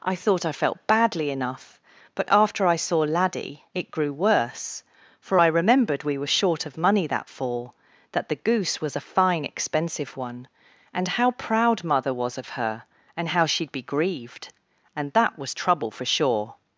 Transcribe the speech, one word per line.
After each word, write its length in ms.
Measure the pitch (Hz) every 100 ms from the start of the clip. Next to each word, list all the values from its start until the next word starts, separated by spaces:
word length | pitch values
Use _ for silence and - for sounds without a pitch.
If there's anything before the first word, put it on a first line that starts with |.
I 120 | -
thought 320 | 185 - 185 165
I 40 |
felt 340 | - 139 - -
badly 420 | 127 220 175 147
enough, 500 | 135 127 131 - _ _ - -
but 120 | - -
after 340 | 208 214 -
I 100 | 185
saw 240 | 170 - 165
Laddie, 640 | 151 165 185 123 - 143 _
it 160 | 185 -
grew 200 | - 147
worse, 720 | 143 202 180 120 - - - _ _ _ _
for 200 | - 185
I 100 | 170
remembered 580 | 165 180 269 202 139
we 140 | 147 139
were 200 | 139 -
short 260 | 190 160
of 120 | 151 160
money 320 | 175 208 156
that 200 | 123 -
fall, 460 | - 131 120 123 _ _ _ _
that 160 | 151 -
the 80 | 147
goose 440 | - 233 175 -
was 140 | 151
a 160 | 143 -
fine, 340 | - 185 170
expensive 720 | 143 - - 156 170 - 139 -
one, 300 | 123 123 123 _ _ _ _
and 160 | - 180
how 240 | - 247
proud 500 | 247 - 220 233 226
mother 300 | 170 139 135
was 260 | 123 123 131
of 120 | 123
her, 340 | - 113 110 - _ _ -
and 120 | 165
how 160 | 175
she'd 280 | 156 - 151
be 100 | 135
grieved, 680 | 123 143 180 156 120 - - _ _ _ _
and 180 | 151 143
that 220 | 220 233 -
was 160 | 135
trouble 380 | - - 165 117
for 140 | -
sure. 500 | 123 - 143 110 107 - _